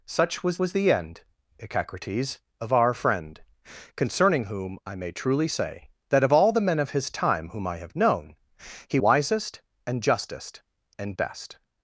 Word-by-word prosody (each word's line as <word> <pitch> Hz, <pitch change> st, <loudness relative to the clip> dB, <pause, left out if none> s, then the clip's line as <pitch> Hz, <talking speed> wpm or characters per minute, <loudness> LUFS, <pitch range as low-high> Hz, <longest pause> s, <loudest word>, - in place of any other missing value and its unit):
Such 165 Hz, +2 st, 0 dB
was 180 Hz, -1 st, 0 dB
was 185 Hz, -1 st, 0 dB
the 195 Hz, -1 st, +4 dB
end, 85 Hz, -1 st, -5 dB, 0.4 s
Echecrates, 125 Hz, +7 st, -4 dB, 0.2 s
of 115 Hz, -, -7 dB
our 120 Hz, -1 st, +5 dB
friend; 80 Hz, -9 st, -2 dB, 0.6 s
concerning 175 Hz, -, +3 dB
whom 95 Hz, -2 st, -8 dB
I 100 Hz, -, -9 dB
may 90 Hz, -2 st, -7 dB
truly 135 Hz, -, 0 dB
say, -, -, -5 dB, 0.2 s
that 135 Hz, -1 st, +4 dB
of 135 Hz, -, +4 dB
all 195 Hz, +10 st, +7 dB
the 230 Hz, -, +3 dB
men 180 Hz, -6 st, +1 dB
of 145 Hz, -2 st, -1 dB
his 140 Hz, -2 st, -1 dB
time 80 Hz, -4 st, -1 dB
whom 100 Hz, -1 st, -7 dB
I 85 Hz, -2 st, -5 dB
have 85 Hz, -1 st, -14 dB
known, 75 Hz, 0 st, +1 dB, 0.5 s
he -, -, 0 dB
wisest 145 Hz, +10 st, +2 dB, 0.3 s
and 120 Hz, -2 st, -3 dB
justest -, -, -2 dB, 0.4 s
and 100 Hz, -1 st, -7 dB
best. -, -, -6 dB
125 Hz, 165 wpm, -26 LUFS, -, 0.6 s, all